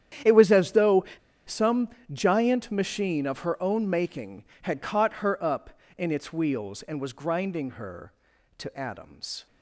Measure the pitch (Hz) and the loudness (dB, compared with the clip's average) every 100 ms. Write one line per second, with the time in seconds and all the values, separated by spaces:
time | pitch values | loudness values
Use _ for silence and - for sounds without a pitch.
0 | _ - 220 220 196 202 175 220 208 190 | _ 0 6 8 8 6 6 4 6 4
1 | - - _ _ - - 220 240 233 - | 2 -20 _ _ -16 -2 0 0 -4 -8
2 | - 139 190 202 233 254 - 202 190 - | -16 -2 2 4 2 0 -2 -4 -4 -2
3 | 196 156 139 135 170 - 185 220 208 175 | -2 0 -2 -4 -4 -2 -2 0 0 -2
4 | 175 143 101 95 _ _ - 143 - 214 | -2 -6 -12 -16 _ _ -6 -6 -2 0
5 | 214 - 202 196 165 135 - - _ - | 0 0 -4 -2 -2 -4 -8 -20 _ -8
6 | 175 147 - 160 156 127 101 101 - 151 | -4 -4 -6 -4 -2 -2 -6 -12 -10 -8
7 | 135 120 151 170 196 170 131 110 101 87 | -8 -8 -6 -4 -4 -6 -8 -10 -12 -12
8 | 85 _ _ _ _ _ - - 127 101 | -18 _ _ _ _ _ -14 -10 -10 -12
9 | - - - - - _ | -18 -18 -14 -14 -16 _